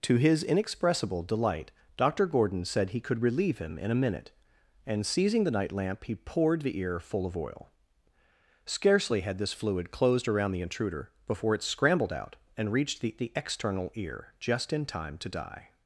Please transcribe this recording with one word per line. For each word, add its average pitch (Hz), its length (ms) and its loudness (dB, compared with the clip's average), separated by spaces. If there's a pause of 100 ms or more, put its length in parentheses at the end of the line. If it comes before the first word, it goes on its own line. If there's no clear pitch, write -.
To 123 120 4
his 151 280 4
inexpressible 156 760 0
delight 92 500 -2 (240)
Doctor 151 300 2
Gordon 104 400 2
said 98 260 0
he 123 100 -4
could 117 200 -2
relieve 123 380 2
him 80 180 -8
in 101 140 -2
a 123 100 4
minute; 107 300 -2 (520)
and 104 220 -2
seizing 208 380 2
the 170 80 2
night 98 200 0
lamp 95 340 -2
he 113 100 -4
poured 160 480 0
the 101 160 -2
ear 90 200 -2
full 92 280 -4
of 90 100 -6
oil. - 320 -8 (960)
Scarcely 196 560 4
had 95 160 -4
this 98 160 -2
fluid 92 380 -2
closed 127 360 2
around 101 260 2
the 90 100 -2
intruder, 87 480 -4 (160)
before 110 260 0
it 107 80 0
scrambled 139 520 2
out, 58 220 -8 (220)
and 107 140 0
reached 139 300 0
the 113 180 -4
the 120 160 -4
external 95 580 -4
ear 87 460 -8
just - 340 -2
in 151 140 -2
time 78 320 -8
to - 100 -10
die. - 400 -10 (160)